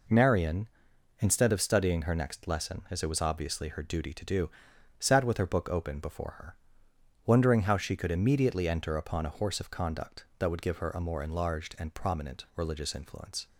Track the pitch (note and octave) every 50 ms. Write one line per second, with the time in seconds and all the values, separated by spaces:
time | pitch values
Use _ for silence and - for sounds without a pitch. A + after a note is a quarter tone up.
0 | _ - A2+ A#2 B2+ C3+ A#2 F#2+ E2 D#2 E2 F#2+ A2 - _ _ _ _ _ _
1 | _ _ _ _ - G2 - - B2 A#2 G#2+ F#2 - - A#2 G2+ G2 F2+ F2 E2+
2 | D2+ E2 E2+ E2 D2 - - - - F2 E2 D#2 - - - - - - F#2 F2
3 | - D#2+ D#2+ - E2+ D#2+ D#2 D2+ D2 D2 - - - D2+ - - D2 - - E2
4 | D2+ C#2+ D#2+ - - - F#2+ F#2+ E2+ - - - - - - - - - - -
5 | - - C3 C3+ B2+ A#2+ A2+ - G2 E2+ - F2+ - - F2 F2 - - C#2+ D2
6 | D2 D#2 - - - - - - - - - _ _ - - - - _ _ _
7 | - - _ _ _ - A2+ B2+ B2 B2+ A#2+ A2+ F#2+ G2+ G#2 F#2 - - G2 -
8 | - E2+ E2+ F2 G2+ B2 C#3+ C#3 C3 B2 - F#2 F2+ E2 E2+ D#2+ - E2+ D#2 D2+
9 | - - - E2 D#2+ D2+ - - G#2+ G2+ - - - - - - F2+ E2 D#2+ -
10 | - - - - - _ _ _ F#2+ F2 E2+ E2+ - F2+ E2 - E2+ E2 - F2+
11 | E2+ E2+ E2 D2 D2 D#2 D#2+ E2+ F2 E2+ E2 D#2 D#2 - - - E2+ D#2+ _ -
12 | - G2 F2 D#2 D2 C2+ B1 - - _ _ - E2 D#2+ D#2 D2 D2 - - C2+
13 | C#2+ - - - - - - - - _ _